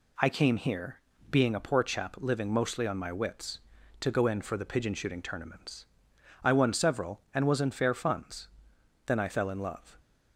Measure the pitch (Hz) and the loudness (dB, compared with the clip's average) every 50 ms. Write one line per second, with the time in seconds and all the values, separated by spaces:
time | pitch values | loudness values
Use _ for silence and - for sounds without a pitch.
0 | _ _ _ - - 135 - - 151 131 117 104 - 135 104 87 87 - - _ | _ _ _ 2 2 2 4 4 4 4 4 2 0 -4 -4 -4 -6 -10 -12 _
1 | _ _ _ _ - - - 139 127 117 107 98 - - 143 127 120 - - 113 | _ _ _ _ -8 2 4 4 4 4 2 -2 -2 2 2 2 2 2 -2 -4
2 | 95 90 - - 139 127 127 107 107 101 107 113 117 - - - 120 107 98 95 | -4 -6 -8 -6 -2 -2 -2 0 0 0 0 0 0 0 -2 -4 -4 -2 -2 -4
3 | 90 87 87 95 110 98 - - - - - - - - - - - - - - | -6 -6 -4 -4 -4 -6 -6 -10 -12 -12 -12 -12 -16 -20 -20 -20 -20 -20 -14 -4
4 | - 135 117 131 120 117 107 101 - - 117 98 98 - - 127 113 110 98 - | -4 0 2 4 4 4 2 0 -2 -4 -4 -4 -4 -2 -2 -2 0 0 -4 -2
5 | - 98 90 90 - - - 87 80 80 - - - - - - - _ _ _ | -4 -6 -6 -6 -8 -8 -8 -8 -10 -12 -16 -16 -16 -16 -16 -16 -18 _ _ _
6 | _ _ _ _ _ - - - - 127 131 135 135 117 104 - - 165 139 110 | _ _ _ _ _ -20 -20 0 2 4 6 6 4 4 4 4 2 2 2 2
7 | 90 85 101 - _ _ - 139 139 143 143 131 143 135 - - 131 127 123 - | -4 -6 -8 -10 _ _ -2 0 2 2 2 2 0 -2 0 2 2 2 2 2
8 | - 160 117 - - - - - - - - - - - _ _ _ _ _ _ | 0 -2 -2 -2 -6 -12 -14 -14 -14 -16 -20 -20 -20 -20 _ _ _ _ _ _
9 | _ - 127 110 101 98 - 113 101 95 95 98 98 92 82 - _ - - - | _ 0 0 0 0 0 0 -2 -2 0 -2 -4 -4 -6 -6 -8 _ -20 -20 -20
10 | _ _ _ _ _ _ _ | _ _ _ _ _ _ _